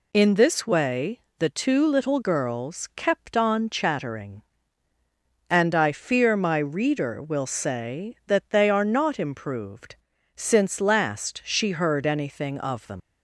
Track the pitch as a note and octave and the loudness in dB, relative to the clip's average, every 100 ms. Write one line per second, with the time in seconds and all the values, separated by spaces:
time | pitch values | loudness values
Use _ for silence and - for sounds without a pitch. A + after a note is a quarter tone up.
0 | _ G#3 G#3 G3 C#4 - - E3+ C#3 B2 | _ 4 6 6 4 4 0 2 2 0
1 | D#3 A#3+ _ _ D#3+ - - C4 D#4 C#4 | -4 -6 _ _ -2 0 0 2 4 2
2 | B3+ C#4 G#3 D#3 B2 A#2+ C3 - - - | 0 -2 0 0 0 -4 -8 -10 -14 -4
3 | - E4 - A#3 A3 A3 A3+ - F3+ C#3+ | -2 -2 -2 0 2 0 -2 -2 -2 0
4 | A#2+ A2 G2+ G2 _ _ _ _ _ _ | -4 -8 -10 -14 _ _ _ _ _ _
5 | _ _ _ _ _ F3 E3+ E3 D#3 D3 | _ _ _ _ _ 2 4 4 2 0
6 | - B3 A#3+ G#3 E3+ D#3 C#3+ E3 C4 C#4+ | -2 2 4 2 0 0 -2 -2 -2 -2
7 | C3+ A2 D3+ D3 C3 - D#3 B2 A#2 C3+ | -4 -6 -4 -4 -4 -4 -4 -4 -6 -8
8 | G#3 - - G3+ _ G#3 G#3 G3+ G#3 A#3+ | -10 -14 -2 -2 _ 2 4 2 2 0
9 | D#4 C#4 D3+ C3+ D3 B2 G2+ G2+ - - | 0 -2 -6 -6 -6 -6 -8 -14 -20 -20
10 | _ _ _ - - A3 G3 - G3 G#3+ | _ _ _ -12 2 2 2 0 0 2
11 | C#3 G#2 - - - - G#3+ D#3+ E3+ D3 | 0 -6 -10 -12 -6 -2 -2 -2 0 0
12 | D3 D3+ C#3+ - C#3+ C#3 C3+ B2 - G2 | 0 -2 -6 -8 -8 -6 -6 -8 -10 -14
13 | _ _ | _ _